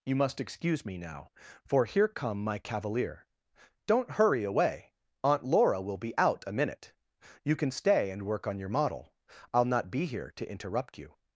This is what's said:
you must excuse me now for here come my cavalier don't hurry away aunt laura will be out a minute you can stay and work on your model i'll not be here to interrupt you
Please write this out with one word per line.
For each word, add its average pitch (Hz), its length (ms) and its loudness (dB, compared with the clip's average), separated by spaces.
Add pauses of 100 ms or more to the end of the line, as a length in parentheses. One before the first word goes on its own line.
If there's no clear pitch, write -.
you 131 120 -2
must 139 260 0
excuse 160 420 -4
me 95 140 -8
now 85 300 -12 (400)
for 131 180 4
here 202 220 2
come 107 360 -4
my 104 140 -2
cavalier 104 720 -4 (580)
don't 233 260 2
hurry 147 320 4
away 101 500 0 (300)
aunt 143 200 2
laura 139 360 4
will 98 180 -4
be 110 200 -4
out 160 300 2
a - 40 -6
minute 117 440 -4 (480)
you 151 120 2
can 143 140 -2
stay 131 400 2
and 98 160 -6
work 104 220 -2
on 101 100 -4
your 95 120 -6
model 110 440 -2 (400)
i'll 123 120 6
not 123 260 0
be 151 160 -4
here 95 300 -8
to - 120 -6
interrupt 101 480 -6
you - 160 -16 (220)